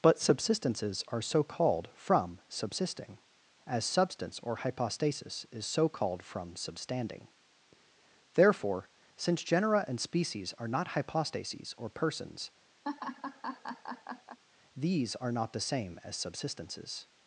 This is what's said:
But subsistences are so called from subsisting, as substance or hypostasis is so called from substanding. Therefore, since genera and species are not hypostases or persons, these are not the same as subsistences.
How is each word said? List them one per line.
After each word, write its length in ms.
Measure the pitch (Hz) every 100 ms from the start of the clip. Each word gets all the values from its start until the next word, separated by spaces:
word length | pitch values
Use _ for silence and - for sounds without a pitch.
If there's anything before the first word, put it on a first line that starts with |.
But 160 | 160 -
subsistences 840 | - 135 - - 131 107 104 98 -
are 120 | 117
so 220 | - 160
called 460 | 143 - 165 85 87
from 480 | - - 175 87 87 _
subsisting, 720 | - 104 - 185 - - 98 _ _ _ _ -
as 180 | 120
substance 540 | - - 180 - 87 -
or 140 | 120 113
hypostasis 920 | 131 - 117 - 151 143 - - -
is 160 | 117 -
so 220 | - 160
called 340 | - 98 90
from 320 | - 98 87
substanding. 720 | 82 - 82 - 127 117 - - _ _ _ _ - _ _ _ _ _
Therefore, 540 | - 196 - 101 90 - _ _ -
since 260 | - 170
genera 420 | - 170 214 214 -
and 120 | 123
species 520 | - 170 170 104 90 -
are 100 | 117
not 200 | 131 -
hypostases 840 | 151 - 160 151 104 95 - - -
or 120 | 113
persons, 600 | - 156 - - 82 - _ _ _ 294 285 240 254 277 - - 262 - - - 240 - 247 - 240 _ _ _ 135
these 400 | 160 180 117 -
are 160 | 123
not 220 | 120 113
the 60 | 110
same 400 | - 139 95 82
as 120 | 98 -
subsistences. 920 | - - 143 - 92 - - - - _